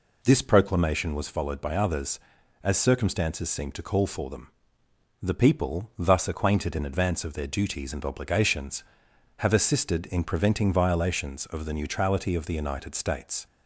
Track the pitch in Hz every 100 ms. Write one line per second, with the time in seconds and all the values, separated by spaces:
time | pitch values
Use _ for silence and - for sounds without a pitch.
0 | _ _ - 135 - 104 95 92 82 76
1 | 80 73 73 - 71 69 73 85 101 76
2 | 69 - _ _ _ _ 95 98 - 127
3 | 98 - 80 - 80 - 73 - - 98
4 | 98 - 67 67 62 _ _ _ _ _
5 | _ _ 90 90 123 - 67 80 104 -
6 | 87 92 - - 98 101 87 80 71 71
7 | 90 85 80 76 71 - 101 - 67 73
8 | 69 69 71 90 107 - 69 - - _
9 | _ _ _ - 104 101 - 143 - 82
10 | - 90 82 82 101 107 101 90 90 85
11 | 90 - 73 69 - 80 78 76 76 -
12 | 95 98 - 87 76 78 73 67 - -
13 | - 71 - - - _